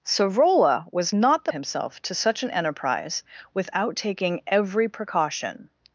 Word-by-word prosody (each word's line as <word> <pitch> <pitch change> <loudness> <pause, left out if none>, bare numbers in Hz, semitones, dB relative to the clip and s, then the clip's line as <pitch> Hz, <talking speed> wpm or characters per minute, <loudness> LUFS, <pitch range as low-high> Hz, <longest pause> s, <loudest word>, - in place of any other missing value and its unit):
Savrola 250 - +4
was 180 +2 -1
not 260 +10 +4
the - - -1
himself 140 -2 -6
to 185 - -5
such 225 +5 +1
an 250 - -3
enterprise 160 -7 -2 0.3
without 195 +3 -2
taking 185 -5 -2
every 205 +3 +2
precaution. 170 -8 -3
200 Hz, 130 wpm, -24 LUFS, 180-225 Hz, 0.3 s, Savrola